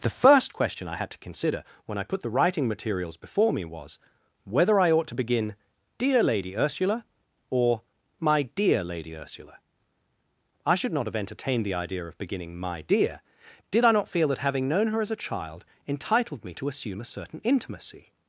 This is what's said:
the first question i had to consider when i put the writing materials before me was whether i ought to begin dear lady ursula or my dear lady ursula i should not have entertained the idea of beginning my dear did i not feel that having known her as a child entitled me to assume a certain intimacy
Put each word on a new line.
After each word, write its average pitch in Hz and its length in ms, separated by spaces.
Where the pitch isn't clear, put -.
the - 80
first 262 460
question 95 340
i 82 80
had 101 140
to - 80
consider 90 440
when 101 140
i 98 100
put 190 140
the 123 80
writing 147 360
materials 95 520
before 214 340
me 98 140
was 80 320
whether 180 360
i 175 100
ought 160 180
to 127 120
begin 113 360
dear 262 240
lady 98 340
ursula 185 480
or 120 320
my 151 260
dear 143 380
lady 85 320
ursula 76 440
i 156 100
should 185 200
not 131 120
have 104 100
entertained 107 500
the 95 80
idea 87 320
of 82 120
beginning 87 380
my 87 240
dear 117 400
did 226 140
i 226 80
not 214 160
feel 165 200
that 139 100
having 135 320
known 202 180
her 220 140
as 208 80
a 220 140
child 85 420
entitled 143 600
me 87 80
to 135 140
assume 107 340
a - 100
certain - 320
intimacy - 720